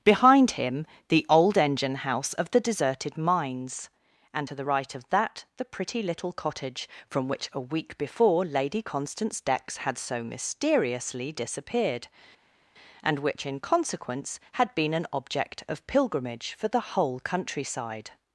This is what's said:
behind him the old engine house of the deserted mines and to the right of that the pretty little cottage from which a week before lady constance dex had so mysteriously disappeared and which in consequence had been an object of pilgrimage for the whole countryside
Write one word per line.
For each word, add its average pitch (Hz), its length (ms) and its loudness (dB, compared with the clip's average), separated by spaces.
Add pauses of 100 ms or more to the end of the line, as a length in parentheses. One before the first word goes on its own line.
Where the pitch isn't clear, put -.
behind 254 480 8
him 127 360 -4 (220)
the 160 200 4
old 165 280 8
engine 143 360 2
house 135 400 -4
of - 160 -4
the 247 100 6
deserted 151 580 0
mines 143 720 -2 (440)
and 147 160 -4
to 143 80 -12
the 135 120 -6
right 135 300 0
of 127 140 -12
that - 380 0 (100)
the - 80 -8
pretty - 400 -6
little 175 300 -4
cottage - 560 -8 (200)
from 131 200 -2
which - 240 -4
a 131 80 -4
week 156 360 -6
before 180 460 4
lady 143 380 -2
constance - 580 -6
dex - 380 -2
had 127 200 -4
so 120 240 -4
mysteriously 127 1080 -2
disappeared 151 760 -4 (920)
and 151 180 0
which - 260 -2
in 139 160 -6
consequence - 760 -2 (160)
had - 220 0
been 156 180 0
an 165 200 -2
object - 560 -6
of 156 180 -6
pilgrimage 139 680 -2
for - 140 -6
the - 280 -2
whole 131 260 2
countryside 123 880 -6 (240)